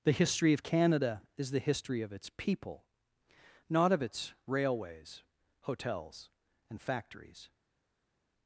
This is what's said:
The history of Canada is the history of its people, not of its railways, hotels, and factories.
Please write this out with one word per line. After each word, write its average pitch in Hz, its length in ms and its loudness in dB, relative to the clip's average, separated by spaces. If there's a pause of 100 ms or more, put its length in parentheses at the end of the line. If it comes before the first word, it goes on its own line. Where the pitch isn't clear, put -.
The 156 80 4
history 156 420 4
of 139 100 0
Canada 151 580 2 (160)
is 131 140 -4
the 135 80 0
history 131 420 -2
of 104 120 -6
its - 240 -14
people, - 480 -4 (840)
not 165 220 6
of 175 100 4
its - 320 -6 (140)
railways, 117 760 -4 (380)
hotels, 98 680 -6 (420)
and 107 100 -10
factories. - 680 -8 (960)